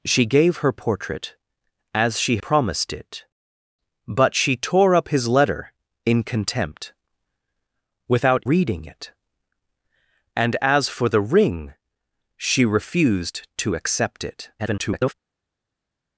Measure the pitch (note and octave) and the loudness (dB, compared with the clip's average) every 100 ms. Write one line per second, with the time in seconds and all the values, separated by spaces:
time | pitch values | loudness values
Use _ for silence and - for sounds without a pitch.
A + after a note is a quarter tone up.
0 | - - A2+ C#3 E3+ E3 C#3+ - - G2 | -2 0 2 4 2 2 -2 -2 -4 -4
1 | - D2+ - _ _ _ _ _ _ G#2+ | -6 -8 -10 _ _ _ _ _ _ -2
2 | A#2 A2 - A2 - D3+ A2+ D#2+ - D2+ | 0 0 -2 -2 0 0 0 -4 -8 -10
3 | - - _ _ _ _ _ _ _ _ | -14 -20 _ _ _ _ _ _ _ _
4 | - A#2 C3 - - B2 - F3+ G3 F3 | -6 2 2 2 -2 -2 0 2 4 4
5 | - C#3+ A#2 B2+ C3+ D#2 - _ _ _ | 2 -2 2 2 2 0 -8 _ _ _
6 | - A#2 A2+ A2 G2 B2+ E2 - - _ | 0 0 0 -4 -4 -4 -6 -8 -18 _
7 | _ _ _ _ _ _ _ _ _ _ | _ _ _ _ _ _ _ _ _ _
8 | - A#2+ C3+ B2+ - E3+ D3 E2+ D#2 - | 0 2 2 2 2 0 0 -4 -10 -16
9 | - _ _ _ _ _ _ _ _ _ | -20 _ _ _ _ _ _ _ _ _
10 | _ _ _ - A#2 A#2 C3+ C#3+ C3+ - | _ _ _ -2 -2 0 2 2 0 -2
11 | A#2+ A2 G#2 F3+ F#3 E2+ D2 - _ _ | 2 2 4 2 2 -2 -10 -18 _ _
12 | _ _ _ _ - - A#2+ G#2 - F3 | _ _ _ _ -2 2 2 2 0 0
13 | C#3+ F#2+ E2+ - - - A2+ D#2+ - - | 2 2 -2 -10 -12 -6 -4 -4 -4 -4
14 | A2 _ - - - _ G#2+ G#2+ - - | -4 _ -12 -12 -20 _ -4 -4 -4 -2
15 | C3 - _ _ _ _ _ _ _ _ | -2 -4 _ _ _ _ _ _ _ _
16 | _ | _